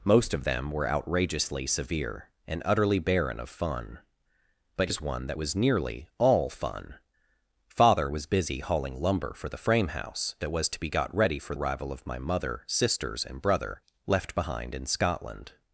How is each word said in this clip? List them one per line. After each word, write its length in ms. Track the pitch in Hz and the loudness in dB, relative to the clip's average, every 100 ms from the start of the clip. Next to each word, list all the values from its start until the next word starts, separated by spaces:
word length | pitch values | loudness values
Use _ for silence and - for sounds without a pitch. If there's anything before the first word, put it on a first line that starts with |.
Most 300 | 95 113 - | 6 6 6
of 100 | 78 | -2
them 280 | 65 64 71 | 0 -2 -2
were 180 | 76 67 | -2 0
outrageously 760 | 71 71 90 90 78 - 69 67 | 0 0 0 2 0 -4 -4 -2
severe, 640 | - 69 80 60 52 - _ - | -4 -2 -2 -4 -8 -14 _ -8
and 160 | 82 | -4
utterly 340 | - 107 104 98 | 0 2 4 4
barren 400 | 82 92 69 55 | 4 2 2 -4
of 100 | 60 | -10
fun. 500 | - 85 62 55 - _ _ _ _ _ _ _ | -4 -2 -2 -8 -14 _ _ _ _ _ _ _
But 160 | - 92 | -4 -2
is 140 | - | -2
one 260 | 73 64 67 | -4 -4 -4
that 120 | 71 | -4
was 200 | 76 95 | -2 2
nearly 520 | 127 113 64 57 78 _ | 2 2 -2 -8 -14 _
all 320 | 123 104 69 | 4 4 2
fun. 460 | - 64 50 50 - _ _ _ _ _ _ _ | -4 -6 -6 -12 -18 _ _ _ _ _ _ _
Father 420 | - 117 98 69 | 6 8 8 2
was 160 | 76 76 | -2 2
busy 320 | 98 82 67 | 2 2 -4
hauling 420 | - 82 67 64 | 0 0 0 0
lumber 320 | 85 98 64 | 2 2 -2
for 140 | - - | -6 -8
the 80 | - | -4
frame 320 | - 113 87 | 2 4 4
house 480 | 78 - - - - | -2 -8 -6 -8 -4
that 120 | 78 | -2
was 160 | 82 76 | -2 -2
to 120 | - | -4
be 100 | 80 | -2
got 240 | 80 67 | 0 0
ready 240 | 92 104 71 | 2 2 0
for 180 | - | -6
arrival 400 | 71 69 65 67 | -4 -2 -2 -6
of 140 | 69 - | -6 -6
my 120 | 62 | -6
mother, 460 | 67 90 69 58 - | -2 -2 -2 -6 -6
sisters, 580 | - - - 58 57 | 0 0 0 -4 -6
and 160 | - 65 | -8 -2
brother, 400 | 98 90 53 50 _ _ - | 2 2 0 -10 _ _ 0
left 280 | 95 - | 0 0
behind 400 | - 80 58 62 | -4 -2 -4 -6
in 120 | 65 67 | -6 -4
Scotland. 680 | - 90 87 57 52 - _ _ | 0 0 0 -8 -12 -16 _ _